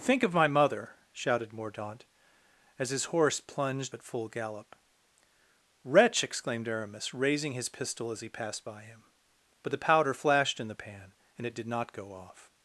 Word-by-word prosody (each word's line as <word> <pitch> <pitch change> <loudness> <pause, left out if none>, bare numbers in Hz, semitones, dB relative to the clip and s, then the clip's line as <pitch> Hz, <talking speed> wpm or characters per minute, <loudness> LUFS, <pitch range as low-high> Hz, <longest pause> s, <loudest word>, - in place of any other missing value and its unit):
"Think 255 0 +3
of 225 - +3
my 160 -2 +7
mother!" 145 -1 +2 0.2
shouted 115 -2 -1
Mordaunt, 110 0 -10 0.7
as 135 -2 -2
his 135 -2 0
horse 155 -5 +3
plunged 135 -3 -4
at 115 - -12
full 115 -3 -7
gallop. 110 -2 -8 1.1
"Wretch!" - - +7
exclaimed 115 -1 -4
Aramis, 110 -2 -5
raising 145 +3 +1
his 125 -2 -3
pistol 115 -1 -6
as 115 - -7
he 115 - -11
passed 110 0 -7
by 110 -2 -13
him; 115 -1 -21 0.6
but - - -5
the - - -2
powder 155 -4 +5
flashed 140 0 +3
in 120 - -6
the 105 - -10
pan 100 -2 -16 0.2
and 120 - -7
it 120 - -6
did 115 -1 -8
not 120 0 -4
go 100 0 -13
off. 95 -1 -19
120 Hz, 175 wpm, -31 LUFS, 110-135 Hz, 1.1 s, my